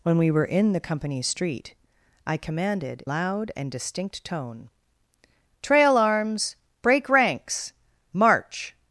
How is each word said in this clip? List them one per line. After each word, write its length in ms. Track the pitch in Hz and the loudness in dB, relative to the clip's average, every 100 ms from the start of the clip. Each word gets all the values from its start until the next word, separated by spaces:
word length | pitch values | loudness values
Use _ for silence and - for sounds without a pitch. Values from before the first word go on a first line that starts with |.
When 140 | 170 165 | 2 4
we 140 | 165 | 4
were 140 | 156 | 2
in 260 | - 175 214 | 2 2 2
the 80 | 180 | 0
company 420 | - 156 147 135 | -4 -6 -4 -4
street, 540 | 123 - 175 123 - _ _ _ _ _ | -6 -4 -4 -6 -12 _ _ _ _ _
I 120 | - 156 | -6 -6
commanded 640 | - 160 196 202 135 123 - | -4 -4 -2 -4 -6 -10 -6
loud 440 | 151 180 202 220 - | -4 -4 -4 -8 -8
and 140 | 139 | -8
distinct 520 | 123 - - 190 - | -8 -8 -8 -8 -10
tone, 480 | - 170 123 113 113 _ _ _ _ _ _ _ _ _ | -10 -8 -8 -12 -20 _ _ _ _ _ _ _ _ _
"Trail 340 | - 285 285 254 | 2 4 6 6
arms! 600 | 214 214 214 214 - - _ _ | 4 2 -2 -4 -6 -8 _ _
Break 260 | 233 277 - | 2 2 4
ranks! 640 | 269 226 123 - - - _ _ _ _ | 4 4 0 -8 -10 -10 _ _ _ _
March!" 640 | - 226 147 - - - _ _ | 2 4 4 0 -14 -14 _ _